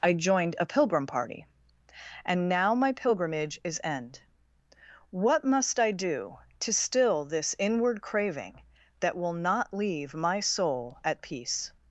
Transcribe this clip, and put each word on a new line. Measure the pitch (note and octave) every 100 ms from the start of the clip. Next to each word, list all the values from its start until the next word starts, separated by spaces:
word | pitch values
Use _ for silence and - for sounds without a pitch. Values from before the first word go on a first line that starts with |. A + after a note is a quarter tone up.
I | F3
joined | F3 E3+ F#3+ E3+ E3
a |
pilgrim | E3+ C4+ C#4 E3 C#3
party, | B2+ A#2 - - _ _ _ _ - - -
and | - F3+ F3
now | F3+ G3
my | A#3+ C4+
pilgrimage | B3+ B3+ G#3 E3 D#3 D3+ -
is | E3+ D#3
end. | E3 C#3 A#2+ C3+ _ _ _ _ _ - - - _
What | F#3 G#3+ D#4
must | C4+ C4+ B3+ -
I | A3+
do | F#3 F#3 C3+ G2 - - _
to | -
still | - - B3+ B3 D#3+
this | C#3+ D#3+ D3+ -
inward | G3 A#3 A#3+ A3
craving | - G#3 G3+ C#3 F#2+ - - _ _ _
that | F3 F3+
will | F3
not | E3+ F3 G#3+ -
leave | G3+ G#3 D#3 C#3+
my | D#3 E3+ G3
soul | G3+ - E3+ B2+ A#2+ B2
at | D#3 D3+
peace?" | - C#3 A#2+ - - - _